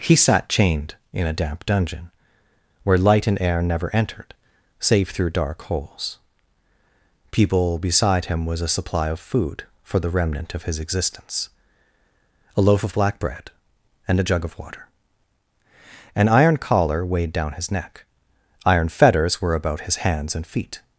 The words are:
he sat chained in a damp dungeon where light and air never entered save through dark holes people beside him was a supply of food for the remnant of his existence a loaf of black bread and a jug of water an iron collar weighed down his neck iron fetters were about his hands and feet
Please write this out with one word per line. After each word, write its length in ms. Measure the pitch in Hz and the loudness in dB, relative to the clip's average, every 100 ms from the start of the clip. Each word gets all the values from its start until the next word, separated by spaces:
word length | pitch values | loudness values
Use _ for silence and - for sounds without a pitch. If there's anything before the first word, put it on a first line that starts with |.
he 140 | - | 4
sat 340 | 160 - 98 - | 4 6 2 2
chained 460 | - 95 76 73 - _ | 2 2 0 -6 -16 _
in 140 | - 82 | -4 -4
a 40 | |
damp 320 | 80 78 - | -2 -4 -6
dungeon 460 | - 101 87 - 85 _ _ _ _ _ _ _ | -2 -2 -2 -6 -14 _ _ _ _ _ _ _
where 160 | 98 92 | 0 4
light 300 | 98 107 107 | 4 4 2
and 120 | 101 | 0
air 220 | 90 87 | 0 0
never 340 | 87 85 87 | 0 -2 -2
entered 380 | 110 110 - - - _ _ _ _ | -2 -2 -8 -20 -20 _ _ _ _
save 320 | - 104 95 | 0 0 0
through 180 | - 87 | -2 -2
dark 320 | 87 71 78 | -2 -4 -8
holes 560 | - 78 69 - - - _ _ _ _ _ _ _ _ _ _ _ | -6 -6 -6 -14 -14 -14 _ _ _ _ _ _ _ _ _ _ _
people 480 | - 101 92 90 85 | 0 2 2 0 -2
beside 480 | 90 82 107 92 | -2 0 2 0
him 180 | - 82 | 0 -4
was 180 | 82 82 | -4 -4
a 60 | 85 | -4
supply 420 | - - 85 78 | -4 -4 -4 -2
of 100 | 80 | -4
food 460 | - 127 78 - - _ | -4 -2 -2 -6 -18 _
for 160 | _ 98 | _ -4
the 100 | 85 | 0
remnant 460 | 90 82 73 78 | -2 -2 -4 -6
of 80 | 82 | -8
his 160 | - 78 | -6 -8
existence 720 | 80 92 - - _ - - _ _ _ _ _ _ _ _ _ _ - | -6 -4 -4 -8 _ -10 -10 _ _ _ _ _ _ _ _ _ _ 2
a 40 | |
loaf 220 | 98 101 | 4 4
of 120 | 101 | 0
black 260 | - 101 - | 0 -2 -2
bread 300 | 73 67 - _ _ _ _ _ - | -8 -8 -18 _ _ _ _ _ 0
and 100 | 92 | 0
a 60 | |
jug 220 | 92 87 82 | 2 0 -2
of 120 | - | -10
water 300 | - - - _ _ _ _ _ _ _ _ _ - - - - | -16 -18 -20 _ _ _ _ _ _ _ _ _ -20 -20 -8 0
an 140 | 104 | 4
iron 260 | 117 160 156 | 6 6 2
collar 480 | - 107 80 78 | 2 2 2 0
weighed 300 | 90 90 85 | -2 -2 -2
down 180 | 82 78 | -4 -6
his 180 | 73 82 | -6 -6
neck 360 | 95 - - _ _ _ _ _ _ | -6 -8 -20 _ _ _ _ _ _
iron 240 | - 90 82 | 2 4 2
fetters 540 | - 139 82 85 - | 6 6 6 0 -2
were 120 | 90 | -2
about 280 | 82 78 76 | -2 -2 -6
his 140 | - - | -6 -2
hands 380 | 95 78 76 | -2 -2 -4
and 120 | 82 - | -8 -6
feet 340 | 123 - - _ | -8 -8 -16 _